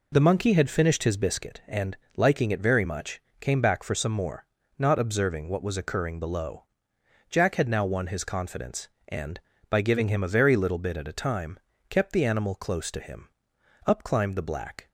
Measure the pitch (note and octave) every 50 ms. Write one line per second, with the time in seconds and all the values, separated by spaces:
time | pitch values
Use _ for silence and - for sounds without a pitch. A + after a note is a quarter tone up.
0 | _ _ D3 C#3+ C#3+ E3 F#3 F3+ - A#3+ G#3 E3 C#3+ B2+ - - D#3+ E3 D3+ -
1 | - A#2 G2+ G2+ G2+ F2+ - - - - - - _ - A2 G2+ G2 G2 F#2+ -
2 | _ _ _ - G#2+ G#2+ G#2+ - B2 G#2+ G2+ E2 F#2+ A2+ C3 A#2+ F#2+ F2 D#2 D2
3 | - - - - _ _ _ _ - C#3+ C#3 C3+ A#2+ G#2+ F#2 - - - G#2 -
4 | - A2+ A2 G#2 F#2 D#2+ A#1 - _ _ _ _ _ _ _ - C3+ C#3 D#3 -
5 | A#2+ A2+ G#2 G#2 G2 F#2 E2 D#2 D2+ D#2+ F#2+ F#2 - G#2 G2 F#2+ F2+ - - G2+
6 | F2 E2 E2 E2 D#2+ E2 F2 F2 D#2+ C#2+ A1+ - _ _ _ _ _ _ _ _
7 | _ _ _ _ _ _ - E3 F3 F#3+ - - D3 A#2+ A#2 G#2+ G2+ F#2 F#2+ F#2
8 | F#2 F2+ G2+ F#2 - - - F#2 F#2 - - - B1 B1 - - - _ _ _
9 | _ - - D2+ D2 D2 F2 - _ _ _ _ _ _ - G#2+ G#2 A2+ A#2 A#2
10 | A2+ G#2 G#2+ G#2 F#2+ F2 G2 A2+ C3+ C#3+ C3 G#2 F#2 F2+ F2+ E2+ F2+ F#2 D#2+ D#2
11 | C#2+ D2+ - - - C#3 A#2+ G2 E2 D2+ F#2+ - _ _ _ _ _ _ - F#3+
12 | G3 _ - G3 C#3+ A#2 A2 A2 G#2 G2 F#2 _ - - F#2 E2 - - - -
13 | - - C2 A1 - _ _ _ _ _ _ _ _ _ _ _ - - G#3 -
14 | - - C#3 A2+ G#2 G2 F#2 F#2 D#2+ D#2+ D#2 C2+ - - - - - _